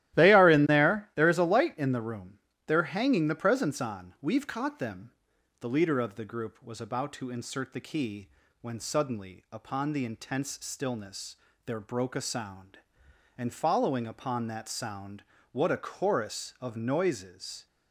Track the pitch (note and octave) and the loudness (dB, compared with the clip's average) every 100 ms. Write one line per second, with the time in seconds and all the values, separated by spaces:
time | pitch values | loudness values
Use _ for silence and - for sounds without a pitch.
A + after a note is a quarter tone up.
0 | _ - F3 G#3 F3+ D3+ D3 D3 D3+ G#3 | _ 6 8 10 10 8 6 6 6 2
1 | - - D#3+ E3+ E3+ G#3+ D#4+ F#3 C3+ B2 | -4 2 4 4 4 4 2 -2 -2 -2
2 | A2+ A2 F2+ G2+ _ _ - D#3 D3+ E3+ | -4 -8 -14 -20 _ _ 0 0 2 0
3 | C4+ A3 D#3 D#3+ F#3+ C4 F#3 - A#2 G2 | 2 2 2 2 2 2 0 -2 -6 -6
4 | F2+ _ C#3+ C4 - A3+ C#4 D4 A#2 F#2 | -12 _ -2 0 -2 -6 -6 -4 -8 -8
5 | A2+ _ _ _ _ _ A#2+ C#3+ E3+ C3 | -16 _ _ _ _ _ -2 2 2 2
6 | A#2 G2+ G#2+ A#2 A2 _ A2+ A2+ G#2+ B2 | 0 -6 -8 -8 -8 _ -16 -12 -6 -4
7 | C#3+ - C3 A#2+ - C3+ C3 C3 - D#3+ | -6 -8 -8 -8 -8 -8 -6 -8 -6 -4
8 | A#2+ G2+ F#2+ _ _ _ A#2+ A#2 - D3+ | -4 -6 -14 _ _ _ -10 -8 -2 -2
9 | C#3 A2 F#2+ F#2 _ F#2 - C3+ D3 D3 | 0 -4 -8 -18 _ -16 -8 -4 -2 -2
10 | A#2+ A2 - C3+ C#3 - - - C3+ A#2 | -4 -8 -6 -4 -4 -8 -12 -6 -4 -4
11 | G2 - - - _ _ - A2+ G2+ A#2+ | -8 -12 -14 -16 _ _ -8 -8 -4 -4
12 | B2+ C#3+ - B2 G#2 F#2+ F#2+ - _ _ | -2 -4 -6 -6 -8 -14 -20 -20 _ _
13 | - _ _ - A#2+ - D#3 G#3 A3+ C3 | -20 _ _ -8 -8 -2 2 2 2 0
14 | A2+ A2 C3+ A#2+ A2+ A2 - - A#2 G2+ | -4 -6 -4 -2 -2 -6 -8 -8 -8 -8
15 | G2+ G2+ _ _ _ B2 F3 - - - | -12 -16 _ _ _ -2 0 0 -6 -4
16 | G3 D#3 G#2 - - _ B2+ A2 A#2 D3 | 0 0 -2 -10 -12 _ -10 -6 -2 0
17 | F#3+ A#2 F#2 F#2 - - _ _ _ | 0 -2 -12 -16 -14 -16 _ _ _